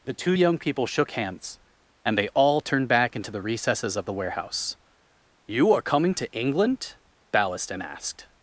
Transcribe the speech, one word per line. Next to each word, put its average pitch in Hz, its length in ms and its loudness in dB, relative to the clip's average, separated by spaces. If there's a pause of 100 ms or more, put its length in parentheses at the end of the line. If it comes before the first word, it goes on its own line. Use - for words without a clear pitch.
The 135 100 -6
two 175 200 0
young 175 280 4
people 135 280 -2
shook - 240 0
hands, 95 480 -8 (460)
and 110 120 2
they 101 120 0
all 143 320 4
turned 135 260 0
back 120 300 2
into 104 160 -8
the 104 80 -6
recesses 110 560 -2
of 95 80 -4
the 104 80 -6
warehouse. - 640 -6 (680)
"You 139 280 2
are 120 80 4
coming 170 340 2
to - 160 -6
England?" 156 640 0 (380)
Ballaston 95 500 0
asked. - 460 -12 (140)